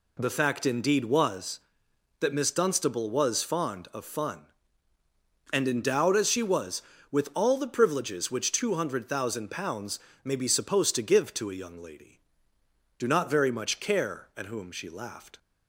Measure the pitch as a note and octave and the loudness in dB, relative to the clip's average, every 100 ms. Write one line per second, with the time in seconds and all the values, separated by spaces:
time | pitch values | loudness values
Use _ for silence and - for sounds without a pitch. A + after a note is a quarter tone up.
0 | _ - B2 - D3 C3+ C#3+ A#2+ A#2+ C#3+ | _ -4 -2 2 0 2 0 0 2 2
1 | A2+ D3+ C#3 F#2+ - - _ _ _ _ | 4 4 4 0 -10 -12 _ _ _ _
2 | _ _ D3+ C#3+ C#3 - F#3 F3+ C#3+ A#2 | _ _ 0 2 0 2 2 2 0 0
3 | A2 B2 C3+ G2+ - E3 D3+ F#2+ F2 G#2+ | 0 2 2 2 -2 -2 -2 -4 -12 -14
4 | - - D3 F2 D2 _ _ _ _ _ | -8 -6 -6 -6 -16 _ _ _ _ _
5 | _ _ _ _ - C#3 C3 B2 A2 C3 | _ _ _ _ -4 0 0 0 0 2
6 | E3+ G3+ G3 A#3+ G#3+ E3+ F#2 - - - | 4 4 2 0 0 0 -2 -8 -12 -20
7 | - C#3+ C#3 - A3+ C4+ C4+ - G#3+ C#3 | -2 -2 -2 0 2 2 0 4 4 4
8 | A2+ F#2 - B2 - - A#3+ E3 D#3+ B2+ | -4 -6 -4 -2 0 0 0 0 0 -4
9 | A2 C#3 B2+ A#2 G#2+ - F#3+ A2+ G2+ - | -4 -2 -2 -2 -6 -6 -4 -6 -6 -10
10 | - - C3 C3+ B2+ - G#2+ G3 E3 - | -12 -12 -6 -2 0 0 2 2 2 0
11 | G#2+ G3+ D3 - G#2 F#2+ F2+ E2+ E2+ D2 | 4 4 4 -6 -6 -6 -10 -14 -16 -18
12 | D2 _ _ _ _ _ _ _ _ _ | -20 _ _ _ _ _ _ _ _ _
13 | A#2+ E3 D3 D3 C3+ A#2 G#2 - - G3 | 2 2 4 2 2 0 -4 -4 0 0
14 | A#2 E2+ - - G2+ A2+ F2+ F2 F2+ E2+ | 0 -6 -14 -14 -10 -10 -10 -12 -12 -12
15 | A2+ F#2 - - _ _ | -12 -14 -20 -20 _ _